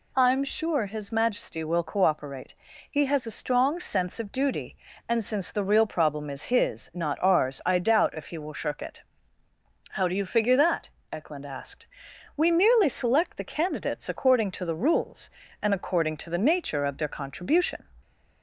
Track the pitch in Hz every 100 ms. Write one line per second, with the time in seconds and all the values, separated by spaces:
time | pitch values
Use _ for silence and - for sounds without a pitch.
0 | _ - 254 262 277 - 330 302 202 214
1 | 208 220 226 202 - 165 156 170 165 202
2 | 175 151 143 135 - - - - - 285
3 | 269 285 233 - - 247 269 339 - 196
4 | 180 - 214 254 277 175 131 - - -
5 | - 233 214 214 185 208 190 214 220 -
6 | 156 151 147 139 - 240 151 110 - 180
7 | 160 - 190 175 131 131 - 180 180 220
8 | 165 156 - 165 151 147 156 - - -
9 | _ _ _ _ _ _ _ _ - -
10 | 180 190 190 233 220 254 320 - - _
11 | _ 156 - 143 139 131 - - - -
12 | - - - - 330 339 415 480 330 -
13 | 240 269 359 - - - 359 262 147 117
14 | - 175 262 254 202 - 170 160 254 294
15 | - - - - - - 208 196 - 175
16 | 156 151 - 175 233 359 - 147 143 139
17 | 151 - 139 - 180 320 - - - -
18 | _ _ _ _